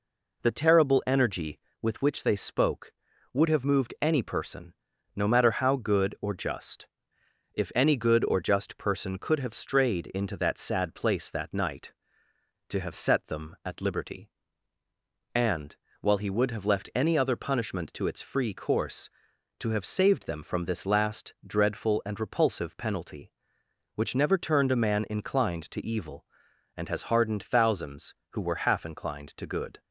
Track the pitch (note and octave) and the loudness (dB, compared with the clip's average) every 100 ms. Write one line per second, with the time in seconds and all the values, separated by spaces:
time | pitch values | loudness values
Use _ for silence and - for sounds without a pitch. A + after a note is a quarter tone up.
0 | _ _ _ _ A#2+ - D#3+ E3 C#3+ C3+ | _ _ _ _ -2 2 6 6 6 4
1 | - C3+ A#2+ F#2 D#2 - _ _ A2+ - | 4 2 2 0 -6 -8 _ _ -4 0
2 | C#3+ - A#2+ G#2 - - G2+ D2 - _ | -2 0 0 0 -2 2 0 0 -10 _
3 | _ _ _ C3 D#3+ D#3 C3 C#3 B2+ - | _ _ _ 0 2 2 2 2 0 -2
4 | D3 D#3+ G2+ E2+ - E2+ E2+ _ _ _ | 0 0 0 -4 -4 -10 -14 _ _ _
5 | _ G2+ G#2 A#2+ A#2+ - C3 C3+ G#2+ G2+ | _ -2 2 6 4 4 0 0 2 2
6 | G2 - G2+ F#2+ D#2+ C2+ - - - _ | 2 -2 -6 -2 -4 -4 -8 -10 -16 _
7 | _ _ _ _ _ - G2 A2+ D3 C3+ | _ _ _ _ _ -4 -2 2 2 4
8 | A2+ A#2 - F#2 - G2 - - G#2 F#2+ | 4 4 4 0 2 0 0 -4 -2 -2
9 | F#2+ F#2+ - D3+ B2+ - - C3+ C3 F#2 | -4 -6 -2 -2 0 -6 0 2 2 0
10 | D#2 G2 G2 F#2 F2+ - - G2+ F2+ - | -2 -4 -4 0 -2 0 -2 0 -2 -2
11 | A#2 F#2+ - D#2 D#2 G2 F2 C#2+ - _ | 0 0 -2 -6 -4 -2 -2 -4 -16 _
12 | _ _ _ _ _ _ _ G2 F2 - | _ _ _ _ _ _ _ -4 -4 -4
13 | - A#2 - D#2 D#2 F2 F2+ - G2 F2 | 0 0 -2 -8 -8 -10 -12 -4 -2 -2
14 | - - G#2 _ _ _ _ _ _ _ | -6 -12 -14 _ _ _ _ _ _ _
15 | _ _ _ A#2+ A#2+ D#2+ D2 - _ _ | _ _ _ 0 2 0 -6 -16 _ _
16 | G2+ G2+ G2+ G2 B2+ A2+ G2 G2 - A#2+ | 2 2 2 0 0 0 0 0 0 0
17 | D#3 D#3+ C3+ A#2+ - C3 A2+ F#2 E2 - | 2 2 0 -2 0 -2 0 -4 -6 -4
18 | F#2 - - C#3 A#2+ - - B2 D2+ - | -4 -4 -4 -2 -2 -4 0 0 0 -6
19 | - _ _ _ _ _ A#2 A2 - - | -12 _ _ _ _ _ -2 -2 -2 2
20 | F#3+ F3+ - D#2 D2 F2 F2 F2 G2 G#2 | 4 4 -2 -8 -4 -2 0 -2 0 2
21 | G#2+ G#2+ - _ F#2 G#2 G#2 G#2+ A2+ G#2+ | 2 -4 -12 _ -2 2 2 2 0 0
22 | G2+ G#2 A2 - D#3 - E2 - A#2 G2 | -2 -6 -4 2 2 2 -6 -4 -4 -4
23 | - D2+ - _ _ _ _ _ _ - | -6 -14 -16 _ _ _ _ _ _ -4
24 | A2 B2 D3+ F3+ - D3+ C3+ B2 A2 G#2 | -2 0 2 0 2 2 2 2 2 0
25 | A2 G#2+ - C3+ G#2+ E2+ - - - A2+ | 0 -4 -2 0 0 -2 -6 -8 -4 -4
26 | D#2 C#2+ _ _ _ _ _ - E2+ E2+ | -6 -12 _ _ _ _ _ -10 -4 -4
27 | - A#2 A2 G#2+ - A#2+ A2+ F#2+ D2+ C#2+ | 0 0 2 -2 0 2 2 0 -4 -6
28 | - - _ - F2 E2 - G#2+ E2 D#2+ | -8 -8 _ -4 -2 0 0 0 -4 -8
29 | E2+ D2 D2 - D#2 F2 C2+ - _ | -8 -8 -12 -12 -6 -6 -6 -12 _